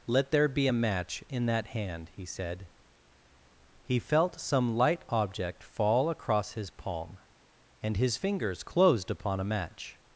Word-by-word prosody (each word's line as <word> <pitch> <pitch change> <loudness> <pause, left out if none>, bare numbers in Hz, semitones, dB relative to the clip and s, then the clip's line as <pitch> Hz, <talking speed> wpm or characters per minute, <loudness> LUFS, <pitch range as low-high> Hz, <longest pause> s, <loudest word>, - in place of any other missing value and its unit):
"Let 135 +3 +2
there 150 -1 +6
be 140 0 +1
a 130 - +4
match 100 -7 -1
in 125 -4 -1
that 115 -2 +1
hand," 90 -8 -6
he 95 - -10
said. 90 0 -7 1.2
He 125 -1 +1
felt 160 +8 +2
some 125 -4 +1
light 130 +8 +4
object 100 -6 -2
fall 115 +8 +2
across 105 -9 -1
his 105 -4 -6
palm, 85 +2 -8 0.6
and 110 -2 -2
his 125 0 +2
fingers 190 - -2
closed 170 - +4
upon 95 -2 -2
a 95 - -2
match. 100 -5 -5
110 Hz, 155 wpm, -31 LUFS, 95-130 Hz, 1.2 s, there